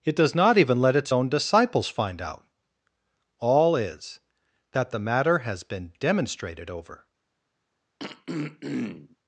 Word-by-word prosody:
It 155 -2 -2
does 155 -3 +3
not 205 +7 +5
even 130 -9 +5
let 130 +1 +4
its 145 -2 +1
own 130 0 +1
disciples 200 - +2
find 95 -4 -5
out. 80 - -11 0.9
All 150 +8 +4
is, - - -6 0.5
that 130 -2 -2
the 115 - -6
matter 135 +10 +2
has 100 -9 -8
been 90 -4 -11
'demonstrated 85 +1 -3
over.' 85 -1 -15
130 Hz, 125 wpm, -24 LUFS, 100-155 Hz, 0.9 s, not